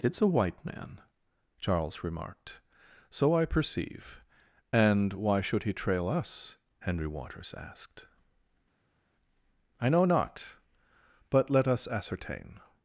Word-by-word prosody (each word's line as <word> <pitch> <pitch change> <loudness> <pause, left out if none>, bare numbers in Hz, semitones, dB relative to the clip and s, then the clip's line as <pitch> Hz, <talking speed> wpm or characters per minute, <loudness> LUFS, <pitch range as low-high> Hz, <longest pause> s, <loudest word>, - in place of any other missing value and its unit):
"It's 120 - +1
a 210 -4 +4
white 100 - +1
man," - - -11 0.6
Charles 80 -3 -2
remarked. 85 -1 -9 0.5
"So 145 +4 +3
I 165 0 +4
perceive, 155 -1 -3 0.5
and 105 -3 +5
why 100 0 +1
should 105 +2 -1
he 100 - -2
trail 90 -2 -1
us?" - - -4 0.2
Henry 85 -4 -3
Waters 75 0 -9
asked. - - -13 1.7
"I 120 - +2
know 170 +5 +6
not; 175 -3 +1 0.7
but 135 +1 +4
let 135 -1 +4
us 125 -1 +2
ascertain." 105 -6 -7
105 Hz, 115 wpm, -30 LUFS, 90-135 Hz, 1.7 s, know